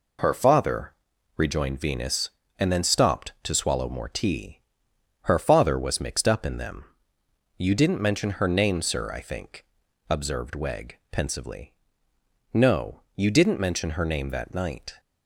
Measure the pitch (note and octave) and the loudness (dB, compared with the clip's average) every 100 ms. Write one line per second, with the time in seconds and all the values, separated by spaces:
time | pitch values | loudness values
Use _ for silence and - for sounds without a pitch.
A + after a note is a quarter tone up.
0 | _ - E2 C#2+ B2 D3 C2+ A1 - _ | _ -2 -2 4 4 6 2 -4 -6 _
1 | _ _ _ - D#2 D#2 C#2 C2+ D#2 B1+ | _ _ _ -2 0 0 -2 -2 -4 -4
2 | C2 - - _ _ _ F#2+ F2+ E2+ - | -4 -4 -6 _ _ _ 0 2 2 2
3 | A#2+ B1+ - - - D#2 - C2 B1+ B1+ | 2 2 -8 -12 -4 -2 0 -2 -2 -6
4 | A1+ - G#2+ C#2+ G2 - _ _ _ _ | -8 -4 -2 -2 -8 -20 _ _ _ _
5 | _ _ - F2+ - D#3+ E2+ C2 C2 - | _ _ 0 2 6 6 6 0 -2 -4
6 | B1 - A#2 A2 - B1+ A#2 - - _ | -4 -2 0 0 -2 -6 -8 -12 -20 _
7 | _ _ _ _ _ _ F#2 G#2 D#3 F#3 | _ _ _ _ _ _ 0 4 2 4
8 | G#2 G#2 G#2+ F#2+ F#2+ F2+ G#2 F2 - B1+ | 0 0 -4 0 2 2 2 0 -2 -4
9 | A1 - - - - - _ _ _ _ | -6 -10 -10 -12 -12 -20 _ _ _ _
10 | _ D#2+ C#2+ C2 B1 D2 D2 G#1+ A1+ - | _ -4 -2 -6 -6 -6 -6 -6 -12 -20
11 | _ - D2 - A#1 G1+ - _ _ _ | _ -4 -4 -6 -10 -12 -14 _ _ _
12 | _ _ _ _ _ A2 B2+ D#2+ A1 - | _ _ _ _ _ 4 4 4 -2 -14
13 | _ - G2+ A2 F#3 F3+ F#2+ E2+ E2 D#2 | _ -2 2 4 4 2 -2 -2 -4 -2
14 | D#2+ D#2 C2+ B1+ A#1 F#2 F2+ B1+ - - | -2 -2 -2 -6 -6 -6 -6 -6 -14 -20
15 | _ _ | _ _